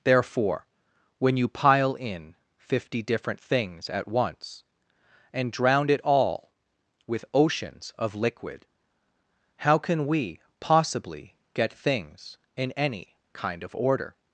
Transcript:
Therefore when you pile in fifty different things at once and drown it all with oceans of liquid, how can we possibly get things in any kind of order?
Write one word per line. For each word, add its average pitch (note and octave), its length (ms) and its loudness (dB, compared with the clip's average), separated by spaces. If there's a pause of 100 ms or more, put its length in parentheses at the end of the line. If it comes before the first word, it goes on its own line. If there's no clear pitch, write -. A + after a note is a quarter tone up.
Therefore A#2+ 600 2 (540)
when C3 180 4
you B2 100 2
pile C3+ 480 4
in F2 400 -10 (220)
fifty - 440 -4
different A2 400 -4
things F#2 500 -4
at F#2+ 180 -4
once G#2+ 560 -4 (720)
and B2+ 180 -4
drown C3+ 380 2
it C#3+ 120 4
all C3+ 500 0 (560)
with A2+ 260 -4
oceans C#3 640 0
of G#2+ 180 -4
liquid, G#2 500 -4 (920)
how D3+ 200 2
can D#3 300 0
we C3+ 320 -2 (200)
possibly C#3 760 0 (180)
get A2+ 200 0
things F2+ 640 -6 (180)
in C3 180 -4
any C3+ 420 -6 (180)
kind F2 300 -8
of F2+ 120 -14
order? B2+ 400 -2 (180)